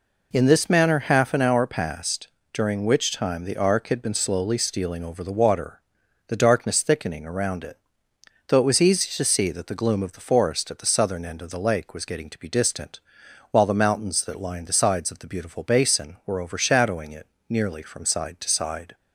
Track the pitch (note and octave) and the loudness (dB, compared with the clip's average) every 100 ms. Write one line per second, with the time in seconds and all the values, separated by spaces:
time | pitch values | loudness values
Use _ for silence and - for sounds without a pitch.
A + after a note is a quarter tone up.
0 | _ _ _ B2+ C3 D#3 - F3 E3 D3+ | _ _ _ 2 6 6 6 2 4 2
1 | - C3+ C3 C#3+ B2+ B2 B2+ - D#2+ D2 | 4 2 4 2 2 2 0 -2 -4 -4
2 | - - - _ _ - G#2+ G2+ G#2 C#3 | -6 -8 -10 _ _ -4 -2 -2 0 0
3 | - - G2+ E2+ F2+ - G2 A2 - B2 | 0 -4 -4 -4 -8 0 2 2 0 -4
4 | A#2 G#2 - F#2+ F#2+ A#2+ - - F2+ E2+ | -2 -4 -2 -2 0 -2 -2 -4 -4 -6
5 | E2+ F2 F2+ G2+ A2+ F#2 - - _ _ | -10 -10 -6 2 2 2 -4 -16 _ _
6 | _ _ _ A2 A#2+ A#2+ - - - D3+ | _ _ _ 2 4 4 2 -2 0 0
7 | F#2+ D#2 D#2 F#2 G2 F2+ D2+ - _ _ | -2 -10 -8 -6 -4 -6 -10 -16 _ _
8 | _ _ _ _ - C3+ C3 B2+ F3 F#3+ | _ _ _ _ 2 4 4 4 4 4
9 | - - C3+ - F#2+ D#2+ - G2 A2+ G2+ | -2 -2 0 0 0 -4 -8 -2 0 0
10 | F#2+ - - B2+ F2+ D2+ - - - - | -2 -8 2 2 2 -2 -8 -6 -2 2
11 | G#2 F2 E2+ E2 F2 F2+ G#2+ G2+ - D#2+ | 0 -2 -8 -10 -10 -4 -2 -2 -4 -14
12 | - E2 D#2 - E2+ A#2+ A#2+ - D#2 - | -10 -10 -10 -14 -4 0 0 -2 -14 -16
13 | _ _ - - _ A2+ G2+ G2+ G#2+ G#2 | _ _ -20 -20 _ 4 4 4 2 2
14 | G#2 E2+ - E2 F#2 F2 E2+ - A2 F#2 | -4 -6 -6 -8 -8 -8 -4 0 2 0
15 | - F2 E2+ F#2 E2 - D#2 A#2+ C3+ - | -4 -10 -10 -10 -10 -12 0 2 2 -2
16 | D2+ F2 - F#2+ F2 - - C3 A#2+ E2+ | -4 -14 -6 -6 -6 -4 2 2 2 -2
17 | D2+ D2+ - _ _ A#2 G#2 D#2+ D#2 - | -10 -16 -20 _ _ -2 -2 -6 -14 -8
18 | E2+ - D#2 F2 - - D#2+ D#2+ E2+ - | -4 -4 -6 -8 -4 -4 -4 -6 -12 -20
19 | _ | _